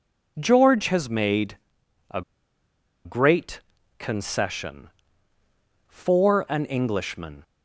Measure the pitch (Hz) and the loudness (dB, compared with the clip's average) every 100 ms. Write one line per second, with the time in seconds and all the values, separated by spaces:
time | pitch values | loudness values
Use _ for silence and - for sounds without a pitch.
0 | _ _ _ - 151 247 269 247 - 185 | _ _ _ -8 2 6 6 4 0 -4
1 | 127 113 104 104 104 - _ _ _ _ | -2 -2 0 0 -2 -8 _ _ _ _
2 | _ 98 90 _ _ _ _ _ _ _ | _ -10 -10 _ _ _ _ _ _ _
3 | - 120 139 165 - - _ _ _ _ | -10 2 4 4 -2 -20 _ _ _ _
4 | - 104 98 - 98 - 87 71 60 _ | -6 -6 -4 -4 -4 -6 -12 -14 -20 _
5 | _ _ _ _ _ _ _ _ _ - | _ _ _ _ _ _ _ _ _ -8
6 | - 180 202 202 - 147 147 131 127 98 | 0 4 4 2 0 -4 -2 -2 -2 -2
7 | - - 82 71 _ _ | -4 -12 -14 -14 _ _